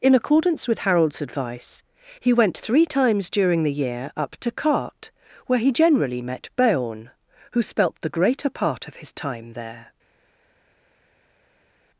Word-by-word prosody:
In 265 Hz, 0 st, +6 dB
accordance 310 Hz, +5 st, +2 dB
with 230 Hz, -, 0 dB
Harold's 165 Hz, -6 st, +2 dB
advice 125 Hz, -4 st, -7 dB, 0.4 s
he 245 Hz, -, +3 dB
went 225 Hz, -7 st, +3 dB
three 290 Hz, +9 st, +3 dB
times 250 Hz, -, +1 dB
during 180 Hz, -5 st, +2 dB
the 150 Hz, -2 st, 0 dB
year 130 Hz, -2 st, -4 dB
up 150 Hz, -3 st, -5 dB
to 235 Hz, -, -3 dB
cart, 300 Hz, +4 st, -2 dB, 0.4 s
where 255 Hz, -1 st, +2 dB
he 265 Hz, +4 st, +3 dB
generally 255 Hz, -, +3 dB
met 125 Hz, +1 st, -8 dB
Beorn, 125 Hz, -, 0 dB, 0.4 s
who 240 Hz, -, +1 dB
spelt 205 Hz, -5 st, 0 dB
the 160 Hz, -, -3 dB
greater 240 Hz, -, +1 dB
part -, -, -3 dB
of -, -, -14 dB
his -, -, -9 dB
time 115 Hz, -5 st, -8 dB
there. 115 Hz, 0 st, -12 dB
180 Hz, 145 wpm, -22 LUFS, -, 0.4 s, In